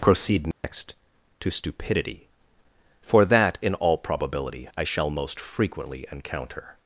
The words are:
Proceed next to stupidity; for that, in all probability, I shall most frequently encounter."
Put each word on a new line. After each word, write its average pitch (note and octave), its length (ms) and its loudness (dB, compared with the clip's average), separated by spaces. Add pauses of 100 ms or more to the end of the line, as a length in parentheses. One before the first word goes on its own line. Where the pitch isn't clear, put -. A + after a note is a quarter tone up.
Proceed F#2 460 6
next - 480 -8 (460)
to F#2 100 -2
stupidity; - 720 -6 (760)
for G#2+ 220 6
that, G2+ 380 4
in F#2+ 140 0
all E2 240 2
probability, C#2 760 -4
I E2 80 -4
shall D2+ 280 -2
most C#2+ 280 -6
frequently C2+ 720 -6
encounter." - 640 -10 (100)